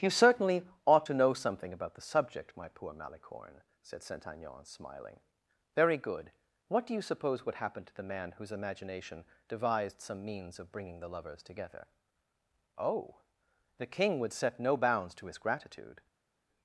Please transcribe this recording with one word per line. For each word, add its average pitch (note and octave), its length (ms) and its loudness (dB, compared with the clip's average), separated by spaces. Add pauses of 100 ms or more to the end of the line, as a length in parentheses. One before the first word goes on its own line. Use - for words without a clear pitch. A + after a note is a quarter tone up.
"You F#3+ 80 4
certainly G3 580 6 (200)
ought D3+ 180 10
to C#3 140 0
know C3 140 8
something F#2+ 400 -4
about F2 220 -8
the - 60 -18
subject, - 540 -2
my F2 140 -12
poor E2 240 -12
Malicorne," C#2+ 680 -16 (200)
said - 180 -12
Saint - 280 -10
Aignan, D2+ 360 -14
smiling. C2+ 540 -14 (560)
"Very D#3+ 220 6
good; F2 340 -6 (380)
what A#3+ 180 0
do A#3+ 60 -4
you G#3+ 80 -2
suppose C#3 440 -2
would A2+ 100 -2
happen G2+ 280 -6
to - 100 -20
the G2 160 -10
man F#2 280 -6
whose G#2+ 160 -10
imagination F#2+ 720 -8 (240)
devised A2 520 0
some G2 220 -8
means G2 340 -8
of F2+ 140 -14
bringing F2+ 300 -10
the F2 80 -10
lovers E2 340 -10
together?" - 460 -12 (880)
"Oh! - 420 -4 (580)
the B2 100 -6
king F3+ 340 2
would A2+ 100 0
set - 300 -2
no C3 160 4
bounds A2+ 380 2
to - 120 -12
his E2+ 100 -10
gratitude." - 640 -6 (640)